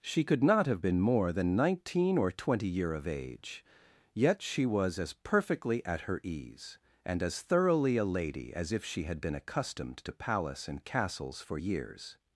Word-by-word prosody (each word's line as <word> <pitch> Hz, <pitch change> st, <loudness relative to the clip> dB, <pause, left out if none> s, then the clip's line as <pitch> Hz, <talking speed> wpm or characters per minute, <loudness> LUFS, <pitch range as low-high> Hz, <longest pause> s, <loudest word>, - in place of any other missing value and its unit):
She 160 Hz, -, +1 dB
could 150 Hz, -1 st, +2 dB
not 210 Hz, +8 st, +7 dB
have 120 Hz, -10 st, 0 dB
been 90 Hz, 0 st, +2 dB
more 100 Hz, -4 st, +4 dB
than 90 Hz, 0 st, +1 dB
nineteen 180 Hz, -, +2 dB
or 90 Hz, -, +3 dB
twenty 110 Hz, +1 st, -1 dB
year 90 Hz, -3 st, -1 dB
of 75 Hz, -2 st, -7 dB
age, 65 Hz, -6 st, -8 dB, 0.5 s
yet -, -, +4 dB
she 135 Hz, -, 0 dB
was 95 Hz, -6 st, +1 dB
as 80 Hz, -7 st, -4 dB
perfectly 170 Hz, -, 0 dB
at 85 Hz, -2 st, -3 dB
her -, -, -4 dB
ease, 75 Hz, -8 st, -10 dB, 0.3 s
and 90 Hz, -1 st, -2 dB
as 85 Hz, -1 st, -2 dB
thoroughly 165 Hz, -9 st, +4 dB
a 105 Hz, -, +2 dB
lady 75 Hz, -10 st, -4 dB
as -, -, -5 dB
if -, -, -1 dB
she -, -, -4 dB
had 85 Hz, -4 st, -6 dB
been 75 Hz, -, -3 dB
accustomed 65 Hz, -2 st, -5 dB
to -, -, -9 dB
palace -, -, -3 dB
and 70 Hz, -1 st, -9 dB
castles 65 Hz, -, -3 dB
for -, -, -7 dB
years. -, -, -6 dB
95 Hz, 185 wpm, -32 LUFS, -, 0.5 s, not